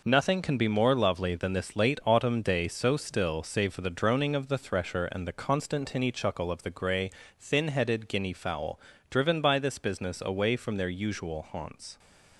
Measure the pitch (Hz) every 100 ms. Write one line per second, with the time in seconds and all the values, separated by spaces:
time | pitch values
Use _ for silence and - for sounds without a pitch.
0 | - 135 - 190 170 127 113 107 117 135
1 | 101 87 92 87 92 95 - 104 113 147
2 | - 113 123 117 101 90 85 - 120 147
3 | - 110 87 80 - - 98 - 92 85
4 | 107 127 143 147 135 135 - 95 - 90
5 | 87 92 87 - - 143 - 147 135 131
6 | 127 - 104 - 87 85 98 - 92 92
7 | 95 - - _ - 143 160 139 117 113
8 | 107 101 95 90 92 78 78 85 - -
9 | _ 127 143 160 143 139 139 - 104 92
10 | 92 90 - 98 107 120 - 101 90 90
11 | 107 98 85 78 - 87 76 - - -
12 | - - -